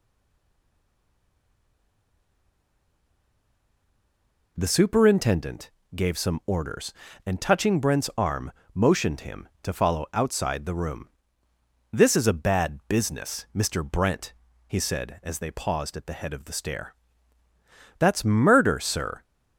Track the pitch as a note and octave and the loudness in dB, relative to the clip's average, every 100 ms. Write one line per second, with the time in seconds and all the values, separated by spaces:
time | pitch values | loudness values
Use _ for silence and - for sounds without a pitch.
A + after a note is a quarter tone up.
0 | _ _ _ _ _ _ _ _ _ _ | _ _ _ _ _ _ _ _ _ _
1 | _ _ _ _ _ _ _ _ _ _ | _ _ _ _ _ _ _ _ _ _
2 | _ _ _ _ _ _ _ _ _ _ | _ _ _ _ _ _ _ _ _ _
3 | _ _ _ _ _ _ _ _ _ _ | _ _ _ _ _ _ _ _ _ _
4 | _ _ _ _ _ - F2+ - G#3 A3 | _ _ _ _ _ -4 0 2 4 6
5 | A3 G3 A#2 F2 C2+ B1 - _ _ F#2 | 6 6 2 2 -2 -10 -16 _ _ -2
6 | F#2 E2+ F#2+ E2 - F2+ D2 - - - | -2 0 -2 -2 -2 -2 -2 -8 -12 -16
7 | - - - F2+ - G3 G#3+ F3+ C#3 C#3+ | -20 -12 -6 -4 2 2 4 2 2 0
8 | - - F2+ C#2 B1+ - _ F2+ A#2+ F3+ | -2 -2 -2 -2 -8 -16 _ 2 4 4
9 | - C#2+ - G1+ - _ - - F2+ E2 | 0 -4 -10 -14 -18 _ -10 0 0 0
10 | D2 G#2+ B2+ - C2+ C#2 D2+ E2+ E2 B1 | -4 -2 -2 -2 -4 -4 -6 -4 -4 -8
11 | - _ _ _ _ _ _ _ _ A2+ | -16 _ _ _ _ _ _ _ _ 4
12 | B3+ - A2 D#2+ G2+ F#2+ D#2+ D2 _ A3+ | 4 6 2 0 0 2 0 -4 _ 0
13 | G#3+ C2+ - - - F#2+ G#2+ F#2 C#2+ E2+ | 0 -8 -10 -12 -8 -4 -2 -2 -2 0
14 | F#2+ E2 - - _ _ _ G2 - D#2 | 0 0 -10 -20 _ _ _ -4 -2 -4
15 | B1 - E2+ D#2+ D#2+ - - D#2+ D2 - | -6 -10 -10 -8 -8 -6 -4 -4 -4 -10
16 | - D#2 E2 D2 - - E2 C#2 - _ | -12 -10 -10 -10 -10 -10 -8 -8 -12 _
17 | _ _ _ _ _ _ _ - - _ | _ _ _ _ _ _ _ -20 -20 _
18 | F3+ - G#2+ G#2+ D3+ C4 C#3 C#2 - D#2+ | 2 2 2 4 6 6 4 0 -4 -4
19 | A#1 - _ _ _ | -6 -10 _ _ _